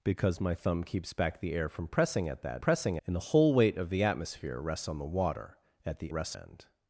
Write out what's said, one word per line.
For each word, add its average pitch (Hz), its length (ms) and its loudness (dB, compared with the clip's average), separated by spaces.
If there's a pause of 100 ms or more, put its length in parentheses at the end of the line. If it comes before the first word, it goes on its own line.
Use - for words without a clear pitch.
Because 95 380 2
my 87 140 2
thumb 87 280 0
keeps 85 300 -6
back 82 280 -2
the 85 120 -4
air 80 160 0
from 82 180 -6
pressing 110 400 0
at 65 140 -6
that 62 220 -6
pressing, 110 400 0 (100)
and 90 80 -2
the - 160 -4
whole 156 240 6
weight 113 220 6
of 87 120 -4
the 95 140 2
atmosphere 73 580 -2
rests 78 260 -4
on 78 120 -4
the 71 60 -4
water 82 520 -2 (280)
at 78 140 -4
the 80 140 -8
rests 80 260 -4
end. - 340 -16 (240)